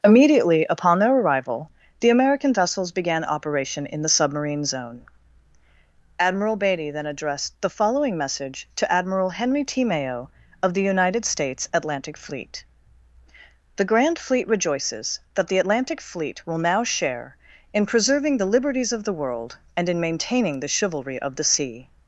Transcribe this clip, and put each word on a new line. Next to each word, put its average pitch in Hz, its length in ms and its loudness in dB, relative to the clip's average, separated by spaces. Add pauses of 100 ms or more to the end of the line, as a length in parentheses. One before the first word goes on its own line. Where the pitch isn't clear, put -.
Immediately 214 640 8
upon 175 300 4
their 226 180 4
arrival 139 540 0 (300)
the 233 100 4
American 269 460 4
vessels 180 360 0
began 165 320 -2
operation 147 640 -4
in 151 160 -8
the 156 80 -2
submarine 147 560 0
zone. 123 400 -8 (1120)
Admiral 196 380 0
Beatty 185 340 -2
then 147 160 -6
addressed 147 560 -6
the 190 80 -2
following 226 480 0
message 135 580 -6
to - 160 0
Admiral 185 380 0
Henry 247 340 -2
T. 254 200 -2
Mayo 135 480 -4 (320)
of 185 100 0
the 196 80 0
United 190 420 2
States - 480 -4
Atlantic 151 460 -4
Fleet: - 480 -14 (1080)
The 196 100 0
Grand 254 320 2
Fleet 254 300 -2
rejoices 147 720 -4 (160)
that 190 140 -2
the 190 100 2
Atlantic 220 420 0
fleet - 480 -10
will 165 120 -4
now 180 260 0
share 123 500 -6 (380)
in 208 120 2
preserving 269 520 0
the 196 140 0
liberties 254 420 0
of 214 100 -6
the 190 160 -4
world 123 380 -6 (180)
and 175 140 0
in 175 100 0
maintaining 165 640 -2
the 143 100 -6
chivalry 139 480 -4
of - 160 -8
the 156 80 -6
sea. 123 460 -2 (180)